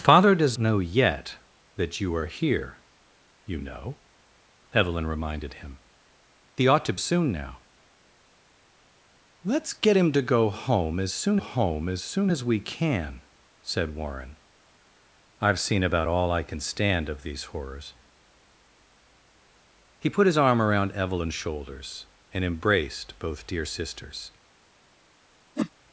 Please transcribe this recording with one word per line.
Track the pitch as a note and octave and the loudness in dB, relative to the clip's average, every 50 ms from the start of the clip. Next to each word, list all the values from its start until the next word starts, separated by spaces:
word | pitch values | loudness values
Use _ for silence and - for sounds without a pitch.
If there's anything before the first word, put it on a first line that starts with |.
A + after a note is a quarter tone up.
"Father | - - D3 F3 F#3+ G#3 G3 | 8 8 8 8 8 6 4
does | E3 D#3 C3+ A2+ | 4 2 0 2
know | A2+ A2+ A2 A2 G2+ | 2 2 2 2 2
yet | F2+ E2+ F#2 B2 B2+ F#2+ D2 C#2 - - - - _ _ _ _ _ _ _ | 0 0 0 2 2 2 0 -2 -8 -14 -16 -18 _ _ _ _ _ _ _
that | - F2+ D#2 - - | -4 -4 -4 -4 -6
you | G2+ F2+ E2+ | -4 -2 -2
are | E2 D#2 | -2 -4
here, | D2+ - - E3 D#3 A2+ D#2 C2 B1+ - - _ _ _ _ _ _ _ _ _ _ _ _ _ | -6 -4 -4 0 0 0 0 -2 -8 -14 -20 _ _ _ _ _ _ _ _ _ _ _ _ _
you | - F2 C#2+ | -8 -8 -8
know," | C#2+ C2+ C2 A#1+ C#2 A#2 C#3+ _ _ _ _ _ _ _ _ _ _ _ _ _ _ _ - | -8 -10 -12 -10 -10 -12 -12 _ _ _ _ _ _ _ _ _ _ _ _ _ _ _ 0
Evelyn | A#2 F#2+ F2 E2+ E2+ D#2+ | 0 2 2 0 -2 -2
reminded | D#2+ D#2+ D#2 D#2+ D#2 D2+ D2+ D2 C#2+ - | -2 -4 -4 -4 -6 -6 -6 -8 -10 -12
him. | - - C#2+ C2+ - _ _ _ _ _ _ _ _ _ _ _ _ _ _ _ | -14 -16 -16 -16 -18 _ _ _ _ _ _ _ _ _ _ _ _ _ _ _
"He | - B2+ | 2 4
ought | C3 C#3 D#3 - | 4 4 4 2
to | - G2 | -2 -4
soon | - - - F3 F3 E3+ C#3 | -4 -2 -2 0 0 0 0
now." | F2+ D2+ C#2 C2+ C2+ - _ _ _ _ _ _ _ _ _ _ _ _ _ _ _ _ _ _ _ _ _ _ _ _ _ _ _ _ _ _ _ _ _ _ _ _ - | -2 -4 -8 -10 -14 -18 _ _ _ _ _ _ _ _ _ _ _ _ _ _ _ _ _ _ _ _ _ _ _ _ _ _ _ _ _ _ _ _ _ _ _ _ -4
"Let's | F3+ B3+ D#4 D#4 - - | -2 -2 0 -2 -4 -8
get | - - G#3+ G#3 | 2 2 4 6
him | F#3+ F3+ E3 C#3 | 6 4 6 4
to | C#3+ B2+ - | 2 2 4
go | C3 A#2 A2+ G#2+ | 4 4 4 4
home | G2 - - C3 B2 G2 E2+ D#2+ D#2+ F#2 | 2 -2 0 2 2 2 2 0 0 -2
as | F#2+ F#2 | -2 -2
soon | - - - G3+ G#3 | -4 -2 0 2 2
home | G3 - - - B2+ G#2+ F2 D#2 D2+ D#2+ | 2 0 -2 0 2 2 2 2 0 -2
as | F2+ F#2 F#2 | -2 -4 -4
soon | - - - F#3+ G3+ | -6 -6 -4 -2 0
as | F#3+ F3 C3+ B2 | 0 0 0 0
we | A#2+ A2+ | 0 0
can," | G#2 G#2+ - - - E3 D#3+ C3 F#2 D#2 C#2+ C2+ C2 - _ _ _ _ _ _ _ | 0 -2 -8 -6 -2 -2 0 0 0 -2 -6 -8 -12 -18 _ _ _ _ _ _ _
said | _ - - G2 E2+ D#2 D2 | _ -6 -2 -2 -2 -2 -4
Warren. | D2+ D#2 D2 C#2 C2 C2 C2+ D2 _ _ _ _ _ _ _ _ _ _ _ _ _ _ _ _ _ _ _ _ _ | -8 -8 -8 -8 -10 -12 -14 -18 _ _ _ _ _ _ _ _ _ _ _ _ _ _ _ _ _ _ _ _ _
"I've | G#2+ G#2 G2 F#2 | 2 2 2 2
seen | - - A2 G2 F#2 | 0 0 2 2 2
about | F2 F2+ E2+ D#2+ | 2 2 2 2
all | D#2+ E2+ F2+ F2+ E2+ | 2 2 2 2 2
I | F2 E2+ | 0 -2
can | D#2+ - D#2+ D#2 | -2 -4 -8 -8
stand | - - - - G#2 G2+ F#2+ E2+ D#2 D2+ | -8 -8 -4 -2 0 0 0 0 -2 -4
of | D2+ C#2+ | -8 -8
these | - D#2 C#2+ C2+ - - | -10 -10 -10 -10 -12 -10
horrors." | - D#2+ C#2 C2+ C#2 C#2+ D2 - - _ _ _ _ _ _ _ _ _ _ _ _ _ _ _ _ _ _ _ _ _ _ _ _ _ _ _ _ _ _ _ _ _ _ _ _ _ _ _ _ _ | -10 -10 -10 -10 -12 -14 -16 -18 -20 _ _ _ _ _ _ _ _ _ _ _ _ _ _ _ _ _ _ _ _ _ _ _ _ _ _ _ _ _ _ _ _ _ _ _ _ _ _ _ _ _
He | - | -4
put | D3+ - G3 G3+ | -2 2 4 4
his | F#3+ D#3 | 4 6
arm | D3+ C#3+ C3 B2 A#2 | 6 6 6 6 6
around | A2 G#2+ G#2 G2+ G2 G2 | 4 4 4 4 2 0
Evelyn's | - G2 F#2+ F#2 F#2 F2 E2 E2 D#2+ | 0 -2 -2 -2 0 -2 -2 -2 -4
shoulders | - - E2+ D#2 D2 C#2+ C2+ C2+ C2+ C2+ - - - - _ _ _ _ _ | -4 -6 -6 -6 -6 -8 -12 -14 -14 -14 -14 -14 -16 -18 _ _ _ _ _
and | - F#2+ F#2 | -4 -2 -2
embraced | F2 E2+ E2 - G#2+ G#2 F2+ D2+ C#2 - - - - - - | -2 -2 0 2 4 4 4 2 -2 -8 -14 -14 -16 -14 -8
both | - E2 D2+ - - | -8 -8 -8 -8 -10
dear | - F#2 E2 D#2 | -8 -6 -6 -6
sisters. | - - - E2 - - - - C#2+ - - - - _ _ _ _ _ _ _ _ _ _ _ _ _ _ _ _ _ _ _ _ _ _ _ _ _ - - - _ _ _ _ | -6 -6 -8 -8 -8 -10 -14 -16 -14 -14 -16 -16 -16 _ _ _ _ _ _ _ _ _ _ _ _ _ _ _ _ _ _ _ _ _ _ _ _ _ -4 -4 -4 _ _ _ _